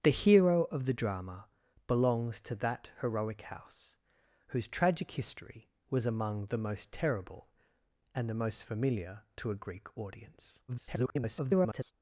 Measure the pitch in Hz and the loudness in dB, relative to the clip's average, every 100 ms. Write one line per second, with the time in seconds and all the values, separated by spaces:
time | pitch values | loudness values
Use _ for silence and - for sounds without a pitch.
0 | 151 - 208 202 180 175 165 143 127 123 | 4 6 8 10 8 4 2 -2 -2 0
1 | 110 95 92 92 - _ _ _ - 120 | -2 -2 -8 -12 -18 _ _ _ 0 4
2 | 123 117 117 107 - 104 120 120 - - | 6 4 0 -6 -8 -2 -2 -4 -12 -6
3 | 123 110 107 110 - - - - - - | -2 -2 -4 -6 -12 -14 -12 -14 -14 -20
4 | _ _ _ _ _ 127 - - 180 170 | _ _ _ _ _ -4 -4 2 2 2
5 | - - - - - - _ _ _ 131 | -4 -4 -6 -8 -16 -20 _ _ _ 0
6 | 117 113 107 104 101 117 107 104 - - | 0 0 -2 -2 -4 -2 -2 -4 -8 -2
7 | 160 107 92 90 - _ _ _ _ _ | 0 -2 -6 -16 -20 _ _ _ _ _
8 | _ 131 117 110 113 - - 110 135 113 | _ -4 -2 -2 -2 -4 -6 0 0 0
9 | 87 101 _ - 117 101 - 90 - - | -4 -12 _ -8 -4 -4 -6 -10 -12 -10
10 | 101 - - - - - - 120 - 113 | -10 -12 -20 -18 -18 -18 -10 -10 -6 -2
11 | 127 143 113 - 135 185 131 107 - _ | -2 -2 -4 -4 2 4 2 0 -8 _